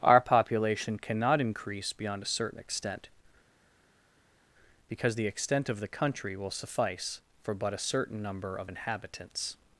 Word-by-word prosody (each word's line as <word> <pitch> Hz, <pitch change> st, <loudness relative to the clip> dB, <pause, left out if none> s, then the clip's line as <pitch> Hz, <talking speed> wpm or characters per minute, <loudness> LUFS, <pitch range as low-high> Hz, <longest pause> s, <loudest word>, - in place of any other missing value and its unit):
Our 125 Hz, 0 st, +12 dB
population 110 Hz, -2 st, +4 dB
cannot 115 Hz, +9 st, +3 dB
increase 105 Hz, -5 st, -2 dB
beyond 100 Hz, -2 st, -5 dB
a -, -, -1 dB
certain -, -, -1 dB
extent, -, -, -4 dB, 1.8 s
because 120 Hz, -3 st, +1 dB
the 110 Hz, -2 st, 0 dB
extent 140 Hz, +7 st, +1 dB
of 115 Hz, -4 st, -1 dB
the 105 Hz, -, -4 dB
country 120 Hz, -5 st, -2 dB
will 95 Hz, 0 st, -6 dB
suffice -, -, -2 dB, 0.2 s
for 110 Hz, -, -3 dB
but 100 Hz, 0 st, -2 dB
a 100 Hz, -, -5 dB
certain 115 Hz, -3 st, -1 dB
number 95 Hz, -2 st, -6 dB
of 95 Hz, 0 st, -8 dB
inhabitants. 90 Hz, -, -5 dB
105 Hz, 140 wpm, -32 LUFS, 100-120 Hz, 1.8 s, Our